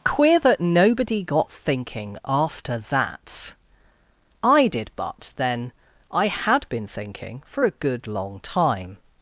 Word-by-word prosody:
Queer 310 +4 +5
that 260 -6 +4
nobody 205 +6 +3
got 155 -2 0
thinking 115 -7 -5
after 135 -3 -2
that! 110 - +2 0.9
I 270 +3 +6
did 115 - -4
but, - - -6
then, 125 -1 -3 0.4
I 205 - +2
had 245 +7 +1
been 115 -5 -6
thinking 105 +5 -11
for 280 +8 -1
a - - +3
good 130 -6 -4
long 100 -2 -7
time. 100 - -1
140 Hz, 130 wpm, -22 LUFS, -, 0.9 s, I